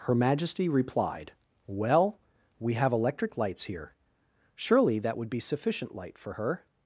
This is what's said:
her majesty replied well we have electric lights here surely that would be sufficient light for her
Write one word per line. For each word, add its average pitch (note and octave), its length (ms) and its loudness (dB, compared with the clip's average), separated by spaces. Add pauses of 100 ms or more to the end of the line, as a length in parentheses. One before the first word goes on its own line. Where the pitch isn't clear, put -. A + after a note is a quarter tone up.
her B2 100 2
majesty C#3+ 520 0
replied A2 640 -2 (340)
well B2+ 520 2 (400)
we A#2 140 -2
have B2+ 180 2
electric B2 460 0
lights G2+ 280 -4
here D2+ 280 -10 (600)
surely A3 420 4
that A2+ 180 -2
would A2+ 140 -6
be A#2+ 100 -2
sufficient - 540 -4
light F2+ 240 -12
for G2+ 160 -12
her B2 320 -4 (200)